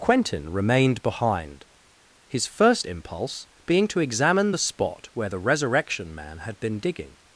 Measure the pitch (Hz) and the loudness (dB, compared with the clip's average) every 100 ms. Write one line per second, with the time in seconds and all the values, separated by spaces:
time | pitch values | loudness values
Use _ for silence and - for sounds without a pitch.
0 | - 254 220 85 73 92 104 127 131 117 | 4 2 2 -4 -4 0 4 4 4 2
1 | 120 - 117 95 76 71 - _ _ _ | -2 0 0 0 -4 -14 -20 _ _ _
2 | _ _ _ 127 - - 220 240 - 87 | _ _ _ -6 -6 4 4 4 -2 -8
3 | - 85 120 - - _ - 175 208 180 | -10 -8 -8 -8 -16 _ 0 2 2 0
4 | 147 113 151 190 208 185 - - 92 85 | -2 2 2 4 2 0 -4 -2 -4 -4
5 | - 120 104 95 98 147 139 131 - - | -10 -6 -4 -2 0 2 2 0 0 -8
6 | 87 78 76 82 113 104 113 107 175 180 | -8 -12 -12 -12 -12 -6 -6 -4 -4 -6
7 | 71 - _ | -14 -18 _